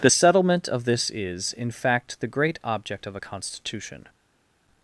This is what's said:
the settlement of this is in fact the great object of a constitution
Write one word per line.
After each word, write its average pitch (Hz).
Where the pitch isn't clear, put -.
the 131
settlement 175
of 120
this 120
is 92
in 120
fact -
the 127
great 147
object 107
of 98
a 98
constitution -